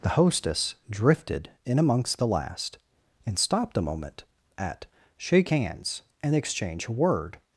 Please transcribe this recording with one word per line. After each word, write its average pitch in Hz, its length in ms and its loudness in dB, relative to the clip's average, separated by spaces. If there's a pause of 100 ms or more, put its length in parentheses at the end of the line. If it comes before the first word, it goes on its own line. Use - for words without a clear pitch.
The - 80 0
hostess - 640 2 (140)
drifted 104 600 2 (160)
in 123 120 2
amongst 131 400 2
the 123 100 0
last, 90 500 -4 (480)
and 98 120 -4
stopped - 400 -2
a 104 40 0
moment 78 420 -6 (340)
at 90 280 -6 (320)
shake 180 320 4
hands 107 560 -2 (180)
and 151 140 2
exchange 87 520 -2
a 113 40 -6
word. 120 480 0 (160)